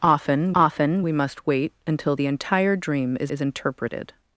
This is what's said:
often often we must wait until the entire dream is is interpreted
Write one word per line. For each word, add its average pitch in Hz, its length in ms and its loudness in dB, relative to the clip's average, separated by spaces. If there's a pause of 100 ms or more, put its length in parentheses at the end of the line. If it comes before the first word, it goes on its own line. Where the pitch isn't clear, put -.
often 156 520 2
often 160 480 2
we 165 100 0
must 143 340 -2
wait 143 280 0 (120)
until 151 300 0
the 139 100 -2
entire 190 500 0
dream 135 460 -2
is 143 120 -4
is 143 120 -4
interpreted - 720 -6 (220)